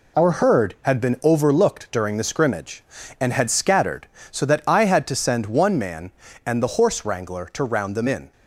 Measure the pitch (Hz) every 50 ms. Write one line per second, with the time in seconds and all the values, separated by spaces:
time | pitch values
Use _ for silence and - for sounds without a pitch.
0 | _ _ _ 151 170 180 165 - 247 262 214 135 110 92 - _ _ 139 135 120
1 | 120 123 120 - - 151 165 151 147 147 139 160 202 - - - - _ - 120
2 | 107 104 104 107 107 - - - 160 139 101 80 76 - - - _ _ - -
3 | - - - _ 131 127 120 135 123 113 - - - - 190 185 123 90 67 65
4 | - _ _ - - - - - 147 131 147 151 - 143 165 202 226 196 185 160
5 | 135 - 139 - - - 120 120 110 101 107 139 180 208 196 139 101 90 82 80
6 | 85 92 _ _ - - - - _ 120 120 120 123 123 - - 233 226 - -
7 | - 107 98 90 92 85 90 90 87 - - - 143 117 113 107 101 98 101 113
8 | 113 131 127 85 69 67 _ _ _